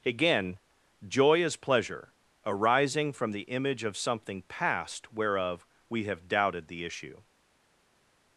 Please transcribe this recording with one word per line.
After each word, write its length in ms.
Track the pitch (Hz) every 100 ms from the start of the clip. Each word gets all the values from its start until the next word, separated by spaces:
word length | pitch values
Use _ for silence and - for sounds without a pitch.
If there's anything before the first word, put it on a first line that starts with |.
Again, 520 | 131 120 165 123 92 92 _ _ _ _ 101
Joy 360 | 120 139 165
is 120 | 165
Pleasure 600 | - - 123 98 76 - _ _ _
arising 680 | 110 101 110 127 143 147 147
from 200 | 135 117
the 80 | 104
image 420 | - 127 135 127
of 120 | 113
something 460 | 92 - 113 - 98
past 720 | - - 170 101 82 - -
whereof 540 | 113 107 98 90 87 _ _ _
we 140 | 117
have 220 | 101 87 90
doubted 420 | 104 101 87 78
the 140 | 87
issue. 380 | 85 - 69 - _ _ _ _ _ _ _ _ _ _ _